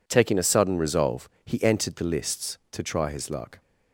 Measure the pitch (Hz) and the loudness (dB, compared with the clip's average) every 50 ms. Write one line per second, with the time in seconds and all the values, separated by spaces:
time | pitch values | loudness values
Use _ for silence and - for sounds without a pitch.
0 | _ _ - 127 110 - 110 95 87 - - 110 101 92 92 85 80 76 78 85 | _ _ 4 4 6 6 2 0 2 2 4 4 4 4 2 0 0 0 2 2
1 | 73 64 60 64 - - _ _ _ - - 120 - 110 110 - - 98 - - | 2 2 0 -4 -12 -16 _ _ _ -6 -4 0 2 2 2 2 -2 -6 -6 -4
2 | 90 85 85 73 - - - - - - - _ _ _ - - 82 - - 85 | -4 -2 -2 -2 -2 -4 -6 -6 -8 -12 -12 _ _ _ -10 -10 -8 -4 -2 -2
3 | 76 73 73 71 - - 73 67 57 - - - _ _ _ _ _ _ | -2 -2 -4 -8 -8 -8 -8 -8 -8 -12 -16 -20 _ _ _ _ _ _